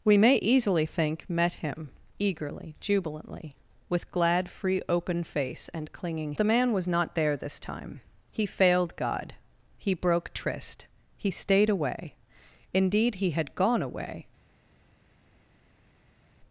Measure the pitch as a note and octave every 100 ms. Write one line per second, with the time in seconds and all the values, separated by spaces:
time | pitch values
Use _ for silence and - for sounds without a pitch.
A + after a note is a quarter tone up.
0 | G#3+ G#3 A3+ C#4 G#3 C4 G#3 F3 D#3 -
1 | D3+ D#3+ - E3+ F3 - D#3 - D3+ -
2 | - - G3+ E3+ D3 D3+ E3 D3+ - G3+
3 | E3+ D3+ - D#3+ D#3 - _ - _ F3
4 | - F3+ E3+ F3 F3+ - F#3 F#3 - F3
5 | F3+ E3+ E3+ D3+ C3 D#3 - E3 D#3 -
6 | F3 D#3+ D3+ D3 G#3 A#3 B3+ G#3 F3 E3+
7 | E3+ - D3+ C#3+ - - - - - C3+
8 | - - _ - G#3 - F#3 F3+ F3 -
9 | C3 - - - _ _ _ - G3+ F3+
10 | F3 E3+ - - - - - - - _
11 | _ _ G3+ - - G3 G#3 G3 C#3 -
12 | D3 _ _ - - _ _ F#3+ F#3+ G#3
13 | A#3 F3+ F#3 D3+ D3 - G3 A#3 C3+ -
14 | - E3+ - - _ _ _ _ _ _
15 | _ _ _ _ _ _ _ _ _ _
16 | _ _ _ _ -